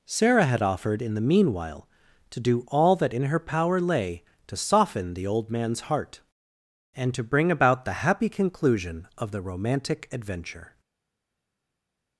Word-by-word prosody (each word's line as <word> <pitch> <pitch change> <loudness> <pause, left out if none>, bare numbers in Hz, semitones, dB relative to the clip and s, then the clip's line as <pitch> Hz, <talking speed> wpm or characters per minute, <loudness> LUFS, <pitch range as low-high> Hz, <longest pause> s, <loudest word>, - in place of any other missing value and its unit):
Sarah 225 -2 +4
had 120 -3 0
offered 105 +3 -1
in 115 -3 -4
the 105 - -3
meanwhile 115 - +1 0.4
to - - -9
do 120 0 +1
all 160 +8 +5
that 150 -8 -1
in 125 +4 -2
her 165 +4 +1
power 165 +4 0
lay 95 - -2 0.2
to - - -11
soften 90 -1 +2
the 95 +1 -7
old 110 +2 -2
man's 115 0 -3
heart - - -5 0.7
and 125 -1 -3
to 125 - -3
bring 145 +9 +2
about 130 -5 +4
the - - -4
happy 200 +4 +1
conclusion 115 - -1
of 115 -4 -7
the 105 -2 -6
romantic 125 - -4
adventure. 100 -9 -10
125 Hz, 155 wpm, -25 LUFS, 105-160 Hz, 0.7 s, all